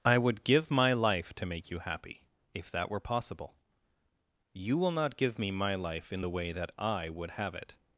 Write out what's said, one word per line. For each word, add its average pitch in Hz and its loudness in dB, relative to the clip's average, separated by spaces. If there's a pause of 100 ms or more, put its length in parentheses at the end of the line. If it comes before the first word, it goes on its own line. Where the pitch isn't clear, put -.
"I 120 8
would 120 2
give 151 4
my 127 6
life 107 2
to - -6
make 85 -6
you 85 -6
happy, - -10 (260)
if - -10
that 87 -4
were 104 -4
possible." - -6 (960)
"You 107 0
will 180 2
not 151 0
give 123 0
me 98 0
my 98 0
life 85 -4
in 92 -4
the 90 -2
way 87 -4
that 87 -6
I 95 -4
would 82 -8
have 101 -6
it." - -12 (220)